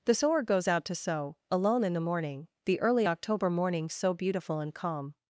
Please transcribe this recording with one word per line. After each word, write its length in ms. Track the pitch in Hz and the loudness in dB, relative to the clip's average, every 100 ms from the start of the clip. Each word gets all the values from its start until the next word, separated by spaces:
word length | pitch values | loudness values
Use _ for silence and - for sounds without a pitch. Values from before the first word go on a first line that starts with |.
The 100 | - | 2
sower 300 | 233 294 320 | 2 2 2
goes 240 | 220 190 180 | 2 2 2
out 180 | 170 - | 0 -2
to 80 | |
sow, 420 | 175 - 156 143 - _ | -6 -4 -4 -6 -10 _
alone 320 | 185 202 240 | 0 2 2
in 100 | 196 | 2
the 60 | 170 | 0
morning, 480 | 165 170 151 139 156 _ | 0 -2 -4 -8 -14 _
the 140 | - 185 | -2 2
early 300 | 220 247 202 | 4 4 2
October 420 | 170 - 214 185 | 0 -2 0 0
morning 380 | 175 180 170 160 | 0 0 -2 -4
so 240 | - 185 | -2 -2
beautiful 480 | 175 185 190 - 156 | 0 -2 -2 -4 -4
and 140 | 151 | -4
calm. 420 | - 175 151 139 - _ | -6 -6 -6 -8 -14 _